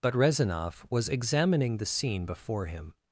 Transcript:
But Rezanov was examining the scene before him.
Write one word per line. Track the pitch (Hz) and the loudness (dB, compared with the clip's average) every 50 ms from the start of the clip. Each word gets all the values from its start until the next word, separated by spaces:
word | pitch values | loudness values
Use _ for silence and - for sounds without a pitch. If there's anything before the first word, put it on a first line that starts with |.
But | - 123 123 | 0 0 2
Rezanov | 123 131 156 151 - 139 98 85 80 82 87 - - - - | 4 4 4 4 4 2 2 2 -2 -2 -4 -6 -10 -8 -2
was | 123 120 113 - | -2 0 0 0
examining | 143 123 120 113 147 147 165 190 180 151 131 120 113 | -2 -2 0 0 2 2 4 4 4 2 2 0 0
the | 107 107 | -2 -4
scene | - - - - 127 104 92 87 | -4 -4 -2 -2 -2 -2 -2 -2
before | 85 87 - - - 110 104 95 | -4 -6 -8 -6 -6 -4 -4 -4
him. | 80 82 82 76 78 - _ _ _ | -6 -6 -8 -10 -12 -16 _ _ _